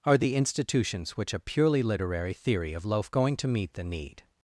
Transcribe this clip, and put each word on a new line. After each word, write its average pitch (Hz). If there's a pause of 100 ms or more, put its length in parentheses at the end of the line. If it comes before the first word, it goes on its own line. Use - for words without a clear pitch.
Are 143
the 131
institutions 135
which -
a 95
purely 151
literary 92
theory 85
of 82
loaf 107
going 135
to -
meet 110
the 90
need? 82 (220)